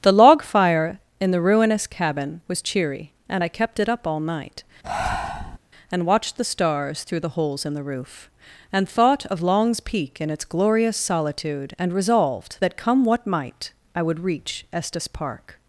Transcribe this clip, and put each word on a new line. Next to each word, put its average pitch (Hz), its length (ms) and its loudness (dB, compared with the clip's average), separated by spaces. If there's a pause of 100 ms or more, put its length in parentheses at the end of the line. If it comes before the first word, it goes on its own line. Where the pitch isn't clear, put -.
The 196 80 8
log 240 300 10
fire 165 560 2 (220)
in 190 120 0
the 180 100 0
ruinous 214 440 2
cabin 151 640 -4
was 180 140 -6
cheery, 156 500 -4 (180)
and 185 140 -2
I 170 80 -2
kept - 300 -4
it 208 100 0
up 233 180 -4
all 156 140 -2
night, 156 420 -6 (1300)
and 180 140 -2
watched 202 320 0
the 240 80 -2
stars 147 580 -4
through 165 160 -6
the 156 160 -6
holes 147 300 -4
in 147 80 -4
the 147 100 -6
roof, 135 460 -10 (420)
and 190 160 0
thought 254 380 2
of 165 160 -4
Long's 214 400 2
Peak 160 400 -6
in 151 80 -2
its 151 160 -6
glorious 214 500 0
solitude, 147 840 -4
and 180 140 -2
resolved 185 680 0
that, 180 180 0
come 254 260 2
what 233 220 2
might, 156 480 -6 (220)
I 175 80 0
would 165 200 -2
reach - 520 -6
Estes 170 320 -6
Park. - 500 -10 (120)